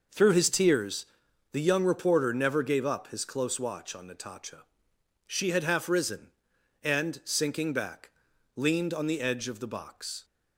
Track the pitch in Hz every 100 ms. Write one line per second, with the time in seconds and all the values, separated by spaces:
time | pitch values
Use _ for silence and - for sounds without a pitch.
0 | _ - 208 175 170 - 185 135 101 -
1 | - _ _ _ _ 139 156 190 185 175
2 | 180 165 127 120 135 151 135 139 135 123
3 | - 107 - 135 123 - 123 90 - 95
4 | 92 87 101 92 - - _ _ _ _
5 | _ _ _ - 190 180 160 170 160 180
6 | 147 92 - _ _ _ _ _ 151 143
7 | 160 139 - - 147 147 156 127 98 80
8 | - _ _ _ _ - 147 165 175 160
9 | 151 156 127 123 113 107 117 104 78 _
10 | - - _ _ _